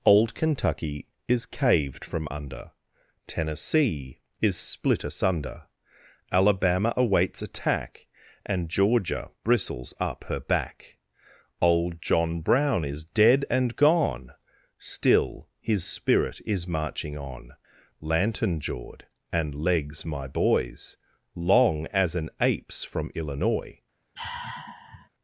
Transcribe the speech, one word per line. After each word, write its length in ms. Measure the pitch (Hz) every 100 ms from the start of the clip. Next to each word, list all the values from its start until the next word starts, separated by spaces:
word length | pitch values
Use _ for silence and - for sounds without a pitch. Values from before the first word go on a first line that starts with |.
Old 300 | - 101 117
Kentucky 760 | - 160 147 87 76 78 73 - _ -
is 180 | 120
caved 580 | - - 135 87 69 -
from 240 | - 82 78
under, 400 | 73 71 62 50 _ _ _ _ _ -
Tennessee 920 | - 78 76 - 160 131 76 65 - _ _
is 160 | 107 92
split 460 | - - 139 113
asunder, 640 | 76 - 98 87 67 64 - _ _ _ - _ _
Alabama 640 | 92 98 95 92 92 110 -
awaits 460 | 123 92 95 -
attack, 640 | - - 160 98 62 - _ _ - _ -
And 240 | 92 82
Georgia 600 | - 101 120 92 69 - _
bristles 500 | 107 120 - 64 62 -
up 240 | 90 64
her 160 | - 71
back. 580 | - 87 64 _ - _ _ _ _ _ _ _
Old 400 | 87 85 85 85
John 400 | - 87 82 82
Brown 460 | 80 123 147 101 73
is 180 | 73
dead 400 | 80 - 110 135 -
and 280 | 127 127
gone! 540 | - 147 170 113 60 65 - _ _ _ _
Still 680 | - - 131 104 65 55 - _
his 240 | - 104
spirit 580 | - - - 110 67 -
is 220 | - 98 87
marching 500 | 80 78 - 76 73
on, 360 | 69 62 58 - _ _ _ _
Lantern 600 | 78 80 104 110 107 82
jawed, 480 | 76 65 57 - - _ _
and 220 | 85 78
legs, 500 | 71 82 87 73 71
my 220 | 80 73 67
boys, 720 | 82 104 101 62 - - - _ _ _
Long 540 | 90 87 107 123 78 78
as 280 | 98 90
an 140 | 85 78 _
ape's 440 | 127 92 - -
from 260 | - 82 76
Illinois! 680 | 82 76 69 101 104 53 - _ _ _ - - - - - - - - - - _